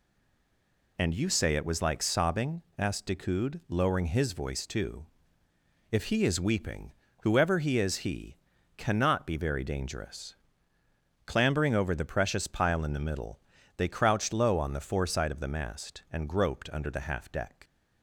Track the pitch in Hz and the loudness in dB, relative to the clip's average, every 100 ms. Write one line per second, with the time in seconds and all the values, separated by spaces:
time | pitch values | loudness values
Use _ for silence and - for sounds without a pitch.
0 | _ _ _ _ _ _ _ _ _ - | _ _ _ _ _ _ _ _ _ 0
1 | 85 85 180 - 85 73 78 82 80 73 | 0 2 0 2 2 2 0 0 0 0
2 | - - 85 85 131 170 _ - 101 98 | -2 2 0 0 -4 -6 _ -4 -2 -2
3 | - 92 - 92 127 170 _ 87 92 92 | -4 -4 -2 -2 -2 -6 _ 0 2 2
4 | 87 104 135 85 67 67 - 113 67 60 | 0 0 0 -2 -6 -6 -6 -4 -4 -8
5 | 78 _ _ _ _ _ _ _ _ 107 | -16 _ _ _ _ _ _ _ _ -2
6 | - 220 165 85 92 113 - 50 50 - | 0 2 2 2 2 2 0 -10 -12 -18
7 | _ _ 110 117 165 185 151 123 98 - | _ _ 4 6 6 2 2 2 2 0
8 | 104 62 53 - _ _ _ - - 107 | -4 -4 -10 -18 _ _ _ -6 0 2
9 | 139 143 - 78 80 69 65 71 67 60 | 2 0 -2 -2 0 -2 -2 -4 -4 -8
10 | 50 - - - _ _ _ _ _ _ | -12 -14 -16 -18 _ _ _ _ _ _
11 | _ _ - 113 127 143 151 107 95 80 | _ _ -2 2 4 4 4 4 2 0
12 | 78 - 98 104 - - 90 82 78 73 | 0 0 2 0 -4 0 2 2 0 -2
13 | 76 73 55 52 _ _ _ - 90 - | -2 -4 -6 -12 _ _ _ -4 -4 4
14 | 113 107 - 113 120 90 69 69 - 98 | 4 4 0 2 2 2 0 -4 -2 0
15 | 90 - 76 73 69 78 64 52 - - | 0 0 0 -2 -4 -4 -6 -8 -14 -16
16 | _ 80 76 90 90 65 - 76 73 67 | _ -6 -2 0 0 0 -8 -6 -4 -6
17 | 71 64 - 76 58 _ - _ _ _ | -6 -6 -6 -8 -8 _ -20 _ _ _